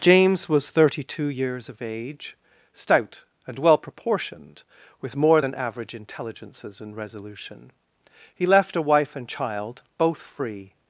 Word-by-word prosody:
James 185 0 +6
was 145 -2 +2
thirty 155 -3 +4
two 150 +2 -5
years 130 -3 -4
of 125 -4 -15
age, 115 +6 -9 0.4
stout - - +1 0.3
and - - -11
well 160 +2 +7
proportioned, - - -6 0.4
with 130 -2 -8
more 155 +2 +5
than 135 -2 -2
average 120 -2 -7
intelligences 110 -2 -12
and 105 -1 -14
resolution. 105 - -12 0.6
He 180 - -3
left 195 0 +5
a 170 - +1
wife 150 -1 +2
and 130 -4 -10
child, 110 +1 -6 0.2
both 165 -1 +1
free. 100 -8 -10
130 Hz, 145 wpm, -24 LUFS, 110-155 Hz, 0.6 s, well